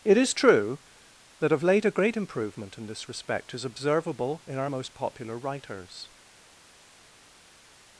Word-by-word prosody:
It 200 -1 +7
is 250 0 +5
true 455 - +5 0.6
that 155 0 +3
of 155 - +2
late 195 +5 +5
a 205 - +5
great 215 +5 +2
improvement 110 - -6
in 110 -2 -12
this 110 - -10
respect - - -6
is 125 +1 -7
observable 150 +1 -2
in 135 - -8
our 135 +1 -2
most 130 -2 -7
popular 115 -3 -7
writers. 130 -8 -10
140 Hz, 145 wpm, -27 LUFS, 125-185 Hz, 0.6 s, It